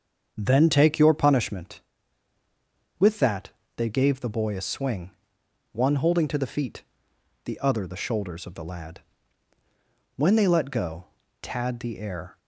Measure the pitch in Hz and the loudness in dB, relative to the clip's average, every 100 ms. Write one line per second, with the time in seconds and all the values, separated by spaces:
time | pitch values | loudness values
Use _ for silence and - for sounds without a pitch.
0 | _ _ _ - 107 135 160 143 156 156 | _ _ _ -6 2 4 6 6 4 6
1 | 151 156 147 135 - 95 87 - _ _ | 4 6 4 4 0 -8 -10 -18 _ _
2 | _ _ _ _ _ _ _ _ _ _ | _ _ _ _ _ _ _ _ _ _
3 | 202 - 120 98 - _ _ - 117 120 | 2 4 0 0 -10 _ _ -4 -2 2
4 | 139 135 117 113 110 98 - - 135 98 | 2 0 -4 -2 -2 -4 -6 -4 -4 -4
5 | 87 _ _ _ _ _ _ 107 131 143 | -8 _ _ _ _ _ _ 0 2 2
6 | 165 175 151 147 131 - 127 - _ _ | 2 2 0 -2 -2 -4 -6 -8 _ _
7 | _ _ _ _ - 117 135 113 90 90 | _ _ _ _ -10 -2 0 0 -4 -8
8 | - 113 92 82 - 90 82 87 80 - | -4 -4 -4 -10 -12 -10 -8 -8 -10 -14
9 | _ _ _ _ _ _ _ _ _ _ | _ _ _ _ _ _ _ _ _ _
10 | _ - 156 220 196 170 135 123 85 82 | _ -2 2 4 4 2 0 -4 -4 -6
11 | - _ _ _ - 123 123 120 117 - | -14 _ _ _ -10 -4 -4 -4 -8 -6
12 | 104 87 90 - | -6 -8 -10 -16